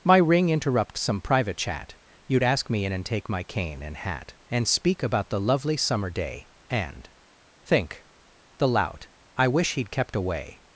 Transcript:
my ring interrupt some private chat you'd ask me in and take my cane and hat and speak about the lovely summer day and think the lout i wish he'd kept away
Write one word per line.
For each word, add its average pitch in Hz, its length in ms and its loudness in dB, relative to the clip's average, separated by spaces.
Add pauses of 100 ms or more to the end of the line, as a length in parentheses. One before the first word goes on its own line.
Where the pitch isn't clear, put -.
my 185 140 8
ring 175 320 6
interrupt 131 480 0
some 101 240 -2
private 123 360 0
chat - 380 -6 (320)
you'd 127 160 2
ask 127 260 0
me 104 160 0
in 98 60 -2
and 92 140 -4
take 107 240 -4
my 92 140 -4
cane 78 400 -6
and 76 140 -10
hat - 360 -8 (160)
and 120 180 0
speak - 360 0
about 110 260 -2
the 101 120 -2
lovely 139 360 0
summer 104 320 -2
day - 400 -6 (200)
and 69 400 -6 (540)
think 107 420 0 (520)
the 139 100 2
lout 110 400 0 (300)
i 131 100 4
wish 151 280 0
he'd 123 160 -4
kept - 240 -2
away 90 460 -4 (140)